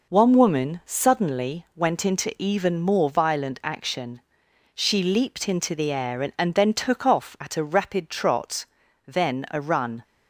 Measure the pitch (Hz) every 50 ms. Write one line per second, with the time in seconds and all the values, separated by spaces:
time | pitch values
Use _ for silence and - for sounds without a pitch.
0 | _ _ 180 196 226 247 254 254 254 208 156 131 131 143 165 175 _ - - -
1 | - 262 262 254 208 151 131 127 123 131 147 175 - _ _ 165 170 165 170 -
2 | - 196 190 185 - - - - 180 196 202 208 180 180 175 170 170 190 202 196
3 | 160 143 139 170 160 160 156 147 139 135 131 - - 156 156 - - - - 139
4 | 123 120 123 123 _ _ _ _ _ _ _ _ _ _ _ - - - 214 202
5 | 170 180 190 226 269 - _ - - - 185 175 - - 175 151 151 147 143 135
6 | 127 123 123 123 139 - _ - 175 175 165 - 202 214 214 - - 254 247 -
7 | - 262 220 135 - - - _ - 131 - 160 156 147 160 196 190 - - 190
8 | 165 _ - - - 175 127 - - _ - - - _ _ _ _ _ _ _
9 | _ - 135 180 175 147 127 131 135 - - 151 143 151 165 143 123 120 117 117
10 | - _ _ _ _